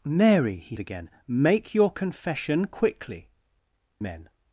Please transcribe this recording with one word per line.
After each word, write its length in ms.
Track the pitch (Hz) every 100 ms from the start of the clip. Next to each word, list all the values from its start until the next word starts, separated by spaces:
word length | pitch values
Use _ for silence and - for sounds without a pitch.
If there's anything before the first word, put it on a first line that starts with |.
"Mary," 520 | 147 160 220 196 120
he 200 | 90 - 107
again, 320 | 98 - 85 _ -
"make 480 | 120 151 214 -
your 160 | 214 208
confession 760 | - 185 - - 151 - 151 202
quickly. 640 | - 226 - - 85 - _ _ _ _ _ _ _
Men." 300 | 104 82 80 _ _